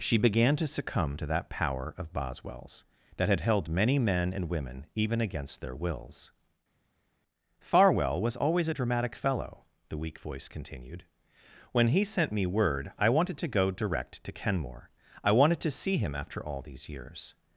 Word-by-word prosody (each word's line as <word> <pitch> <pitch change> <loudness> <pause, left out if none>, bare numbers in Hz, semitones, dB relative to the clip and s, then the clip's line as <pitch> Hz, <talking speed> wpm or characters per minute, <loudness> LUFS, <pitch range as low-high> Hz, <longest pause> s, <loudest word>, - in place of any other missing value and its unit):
She 115 - +3
began 120 +5 +5
to 160 - -1
succumb 85 - -1
to 75 - -6
that 80 +1 -2
power 65 -1 -3
of 85 -2 -9
Boswell's 65 -3 -8 0.3
that - - +1
had - - +3
held 105 -8 +1
many 105 +12 +3
men 90 -7 +1
and 95 -2 -4
women 70 -5 -6
even 110 +1 +1
against 80 -11 -3
their 65 0 -8
wills. 80 -3 -6 1.3
"Farwell 90 - +5
was 120 +2 0
always 165 +2 +2
a 160 - -1
dramatic 120 -2 -1
fellow," 135 -2 -3 0.2
the 75 - -6
weak 80 +1 -7
voice 65 -3 -6
continued. 80 +8 -12 0.7
"When 120 -1 +4
he 185 - +4
sent 180 -7 +2
me 105 -3 0
word, 90 -8 0
I 105 - +5
wanted 160 +5 +2
to 170 - -1
go 95 -7 +2
direct 95 - -4
to - - -8
Kenmore; 70 -11 -4 0.3
I 100 - +4
wanted 145 +10 +6
to 155 - +1
see 195 +7 +3
him 75 - -2
after 70 0 -7
all 70 -2 -6
these 70 +1 -10
years. 70 -3 -7
95 Hz, 175 wpm, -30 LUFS, 75-125 Hz, 1.3 s, wanted